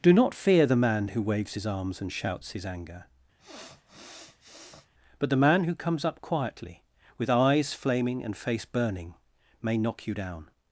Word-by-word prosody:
Do 175 0 +9
not 245 +7 +6
fear 180 -6 +6
the 130 -2 +3
man 110 -4 +2
who 115 +4 -2
waves 105 -1 -2
his 105 +1 -6
arms 95 -2 -5
and 95 - -6
shouts - - -5
his - - -9
anger, 90 -1 -11 2.1
but 145 - -1
the 135 - +3
man 150 +7 +6
who 175 0 -1
comes 165 -1 -3
up 160 - -3
quietly 115 - -5 0.3
with - - -4
eyes 135 +4 +4
flaming 125 -1 -1
and 105 -4 -7
face 115 +1 -4
burning 95 -9 -3 0.5
may 115 0 0
knock 115 +1 -3
you 110 - -3
down. 90 -7 -8
115 Hz, 170 wpm, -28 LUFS, 100-140 Hz, 2.1 s, Do